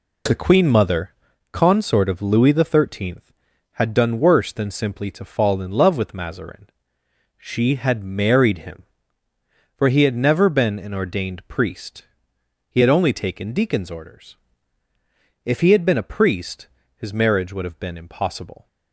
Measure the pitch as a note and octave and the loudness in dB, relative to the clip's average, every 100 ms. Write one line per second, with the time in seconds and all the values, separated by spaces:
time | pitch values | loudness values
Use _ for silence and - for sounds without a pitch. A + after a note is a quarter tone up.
0 | _ _ - - - F#3 E3+ A2+ F#2 E2+ | _ _ -4 -2 4 4 6 4 4 -2
1 | F2+ _ _ _ _ - E3+ G3+ - A2 | -4 _ _ _ _ 0 2 2 0 0
2 | F#2+ F#2 G2+ A2 C3 D3 D#3+ D#3 D3 - | 0 -2 0 4 4 2 2 0 0 -6
3 | F#2 E2+ _ _ _ _ _ - A2+ A2 | -10 -10 _ _ _ _ _ -4 0 0
4 | A#2 A2+ D#3+ D3+ - - G2+ - G#2+ - | 0 2 4 4 0 -8 -8 -6 -6 -6
5 | G2+ - F#2+ - G#2 G2 F#2 G#2 F3+ D3+ | -10 -10 -12 -2 0 0 -4 2 2 2
6 | G#2 F#2+ E2+ E2 F2 - G#2 _ _ _ | -6 -6 -10 -10 -16 -18 -20 _ _ _
7 | _ _ _ _ - - A#2+ C3+ C3 A#2 | _ _ _ _ -10 -2 -2 0 -2 -4
8 | G2 F#2+ G#2 B2+ B2 F2 E2 - _ _ | -6 -2 2 4 4 0 -10 -18 _ _
9 | _ _ _ _ _ _ _ _ C3+ C#3 | _ _ _ _ _ _ _ _ 2 4
10 | C#3+ A#2+ C#3 D#3 G3 C#3 A#2 G2+ G2+ G2 | 2 2 0 2 2 2 0 -2 -8 -6
11 | F#2 G2 F#2+ F2+ _ - A2 - - - | -4 -4 -6 -8 _ -4 -2 -4 -18 -20
12 | _ _ _ _ _ _ _ B2 B2 D#3 | _ _ _ _ _ _ _ 2 4 4
13 | E3+ - G2 - G2+ C#3 A3 A#2+ F2 E2 | 2 -2 -6 -6 -6 -4 -2 -4 -6 -12
14 | D#2+ - - _ _ _ _ _ _ _ | -14 -20 -20 _ _ _ _ _ _ _
15 | _ _ _ _ - E3 F3 G3+ E3+ C#3 | _ _ _ _ -6 0 4 4 2 -2
16 | - - G#3 F#2 - - - _ _ _ | -4 0 0 0 -8 -18 -20 _ _ _
17 | G#2+ G#2+ A2+ G2+ F2+ G2 F2+ - F2+ E2+ | -10 0 2 2 -2 -6 -8 -8 -10 -10
18 | E2 - F#2+ - E2 - _ _ _ | -16 -6 -6 -6 -16 -18 _ _ _